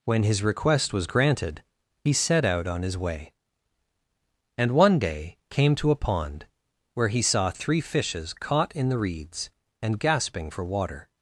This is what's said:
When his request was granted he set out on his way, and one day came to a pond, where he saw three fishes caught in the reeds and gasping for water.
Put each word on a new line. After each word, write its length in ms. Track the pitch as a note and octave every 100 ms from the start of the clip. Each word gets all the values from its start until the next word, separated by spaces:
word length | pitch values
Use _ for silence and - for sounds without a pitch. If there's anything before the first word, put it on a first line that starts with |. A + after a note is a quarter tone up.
When 200 | - A2+
his 180 | G#2+ G#2
request 520 | G#2+ G2+ D3+ D3 -
was 120 | G2+
granted 580 | F2 B2 C#3+ C#3 E2+ D#2 _ _ _ _
he 80 | D3
set 320 | C#3 - E3
out 220 | A2+ F2
on 160 | F2 F2
his 160 | F#2 F2+
way, 340 | F2+ D#2+ D#2 _ _ _ _ _ _ _ _ _ _ _ _ -
and 140 | A#2+
one 260 | C3+ G3+ E3+
day 400 | E2+ D2+ D#2+ - _
came 240 | - C#3+
to 160 | D3 D3+
a 40 |
pond, 520 | D3 - F2+ D2+ D2+ - _ _ _ _
where 140 | - A2+
he 120 | A#2+
saw 300 | - A2 F#2
three 280 | - - D#3+
fishes 540 | - D#3 - E2+ E2
caught 420 | - - D3 E3
in 140 | D#3+ C3
the 80 | B2+
reeds 540 | G2+ E2 D2+ - - _ _ _
and 180 | A2 G#2+
gasping 500 | D3+ D3+ - - D#2
for 160 | -
water. 460 | F2+ G2 F2+ D#2 - _